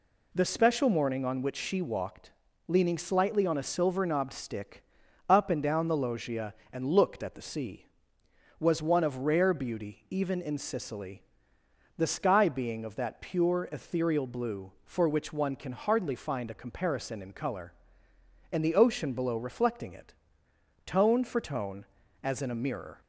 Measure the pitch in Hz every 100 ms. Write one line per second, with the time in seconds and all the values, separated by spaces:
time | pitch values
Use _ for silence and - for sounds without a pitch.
0 | _ _ _ - 180 - 233 240 262 175
1 | 139 131 127 131 135 - - 190 151 104
2 | 92 - - _ _ _ - 180 175 165
3 | - 185 196 208 185 147 127 - 180 180
4 | 185 147 135 - - 107 101 - _ _
5 | _ _ - 196 202 156 143 160 165 156
6 | 127 117 - 113 107 - - 127 131 185
7 | 180 - 95 - - 156 120 - _ _
8 | _ _ _ _ _ _ 160 156 156 170
9 | 156 131 139 160 190 160 127 110 104 101
10 | _ 190 180 180 156 147 - 123 - 104
11 | 95 95 _ _ _ _ _ _ _ -
12 | 160 - 190 202 196 127 120 113 110 104
13 | 117 - - 180 170 175 180 147 - 175
14 | 165 151 127 123 120 101 95 - - -
15 | 165 151 - 151 143 135 135 127 - 220
16 | 175 123 - 131 117 110 123 - 180 127
17 | - 107 95 - 147 101 85 _ _ _
18 | _ _ _ _ _ 165 156 165 240 -
19 | 143 123 127 113 123 - 233 233 104 85
20 | - _ _ _ _ _ _ _ - 185
21 | 214 240 247 233 - 131 101 98 - _
22 | _ _ 139 131 127 117 135 101 82 -